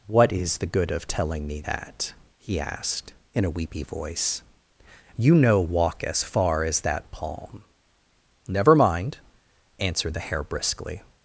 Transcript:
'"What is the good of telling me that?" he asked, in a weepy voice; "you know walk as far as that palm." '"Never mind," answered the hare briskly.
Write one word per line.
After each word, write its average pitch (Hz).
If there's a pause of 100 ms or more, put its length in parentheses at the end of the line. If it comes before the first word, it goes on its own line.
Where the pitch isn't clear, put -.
'"What 113
is 90
the -
good 87
of 82
telling 78
me 76
that?" - (240)
he 92
asked, - (200)
in 104
a 87
weepy 82
voice; - (720)
"you 127
know 117
walk 85
as -
far 82
as 80
that 80
palm." 82 (840)
'"Never 101
mind," 101 (600)
answered 87
the 80
hare 78
briskly. - (220)